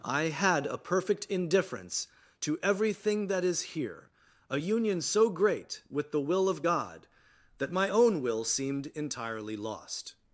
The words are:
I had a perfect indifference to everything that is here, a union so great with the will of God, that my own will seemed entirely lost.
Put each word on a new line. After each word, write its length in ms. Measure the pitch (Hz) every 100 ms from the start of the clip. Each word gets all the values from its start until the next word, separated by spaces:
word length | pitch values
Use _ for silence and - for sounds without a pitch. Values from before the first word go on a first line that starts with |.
I 260 | - 139 160
had 360 | 147 190 160
a 140 | 131 123
perfect 460 | - 185 185 202
indifference 800 | - 190 170 190 - 107 90 - - _ _ _
to 180 | - 156
everything 640 | 190 196 220 196 214 208 196
that 160 | 190
is 180 | 180 165 - 165
here, 320 | 117 76 - _ _ _ _
a 80 | 139
union 460 | 170 226 220 180
so 260 | - 208 226
great 540 | 165 208 131 - - _
with 220 | 139 147
the 80 | 151
will 280 | 139 185 190
of 140 | 165
God, 480 | 165 165 101 82 - _ _ _ _ _
that 120 | 139
my 180 | 180 196
own 320 | 208 240 180
will 220 | 123 110
seemed 440 | 113 - 135 139 143
entirely 680 | 156 147 131 113 110 107
lost. 600 | 107 107 95 - - - _ _